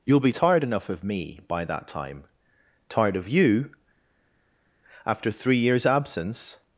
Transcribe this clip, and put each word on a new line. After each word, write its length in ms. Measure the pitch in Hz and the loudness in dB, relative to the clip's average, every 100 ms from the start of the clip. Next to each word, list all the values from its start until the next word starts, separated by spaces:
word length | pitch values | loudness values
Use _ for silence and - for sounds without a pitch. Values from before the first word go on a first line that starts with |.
You'll 140 | - 139 | 4 4
be 120 | 131 | 4
tired 340 | 117 170 175 | 2 4 4
enough 240 | 131 104 - | 2 -4 -4
of 160 | 87 | -6
me 360 | 98 101 76 73 _ | -4 -4 -6 -12 _
by 180 | 85 82 | -6 -4
that 220 | 78 - | -6 -8
time.'" 380 | 80 69 71 - _ _ _ _ _ _ | -10 -10 -12 -18 _ _ _ _ _ _
Tired 260 | - 107 95 | 0 0 0
of 120 | 92 | -2
you! 440 | 160 156 107 139 _ _ _ _ _ _ _ _ _ _ _ _ - | 2 4 2 -2 _ _ _ _ _ _ _ _ _ _ _ _ -10
After 260 | - 107 117 | -6 -2 -4
three 280 | - 127 127 | -2 0 2
years' 260 | 120 123 | 2 2
absence 760 | 127 139 139 - 87 120 - - _ | 2 0 -2 -6 -6 -6 -6 -10 _